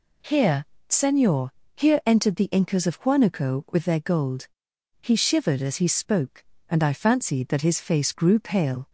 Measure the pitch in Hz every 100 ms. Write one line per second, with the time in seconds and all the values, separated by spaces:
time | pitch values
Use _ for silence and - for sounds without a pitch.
0 | _ _ - 294 208 139 - - _ -
1 | 277 285 233 143 131 - - - 294 294
2 | - 226 214 180 196 196 185 190 175 -
3 | 254 285 214 - 131 131 - 175 170 160
4 | - 170 135 131 - _ _ _ _ _
5 | - 226 - 320 185 135 135 - 175 -
6 | - 202 135 - _ - _ 160 151 139
7 | 214 254 - 135 127 147 160 165 - 160
8 | 139 - 165 214 - 196 143 123 139